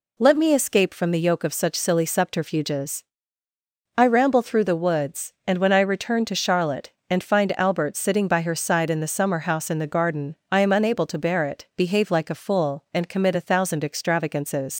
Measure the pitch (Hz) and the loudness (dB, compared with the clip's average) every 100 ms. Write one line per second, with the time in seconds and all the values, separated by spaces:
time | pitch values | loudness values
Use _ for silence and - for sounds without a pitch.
0 | _ _ 240 302 320 277 - 202 185 - | _ _ 4 6 4 2 2 2 2 0
1 | 170 170 170 170 156 - 170 - - 165 | -2 0 0 0 -2 -2 -4 -2 0 0
2 | 160 - 180 170 156 156 147 143 139 - | 0 0 -2 -2 -2 -4 -2 -4 -6 -10
3 | _ _ _ _ _ _ _ _ _ - | _ _ _ _ _ _ _ _ _ 2
4 | 247 233 277 254 233 220 190 165 175 160 | 4 6 4 2 2 0 2 0 0 0
5 | 143 - - _ - 180 190 196 196 196 | -2 -8 -14 _ -4 0 4 4 2 -2
6 | - 233 226 185 - 180 160 135 - _ | -2 -2 0 -2 0 0 0 -4 -10 _
7 | _ 185 - 208 202 - 185 175 147 - | _ -4 2 0 2 0 0 0 -2 -2
8 | - 196 196 170 165 165 - 170 165 160 | -2 0 0 0 0 -4 0 0 0 -2
9 | 156 - 196 165 175 160 - 160 151 170 | -2 -2 -2 -2 -2 -4 -2 -4 -2 -2
10 | 170 165 143 160 _ 190 196 196 214 233 | -2 -2 -8 -10 _ 0 2 2 0 -2
11 | 165 165 170 180 143 - - - 175 208 | -4 -2 -2 -2 -2 -6 -14 -4 0 0
12 | 208 170 160 160 - 190 151 143 _ 180 | 2 0 -2 -10 -2 0 0 -4 _ -6
13 | 170 190 190 175 - 185 190 156 151 - | -4 0 0 0 0 0 0 -2 -4 -4
14 | - 170 160 147 143 147 135 | -2 -2 -2 -4 -4 -4 -6